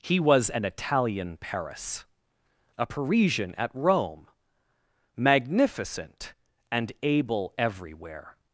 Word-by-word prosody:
He 180 +1 +2
was 140 - +6
an 115 -4 -3
Italian 100 - -2
Paris, - - -7 0.7
a - - 0
Parisian 145 - +1
at 120 - -3
Rome, 130 - +1 0.9
magnificent 140 - +1 0.4
and 115 -2 -1
able 120 -10 0
everywhere. 85 -8 -6
120 Hz, 90 wpm, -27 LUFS, 95-145 Hz, 0.9 s, was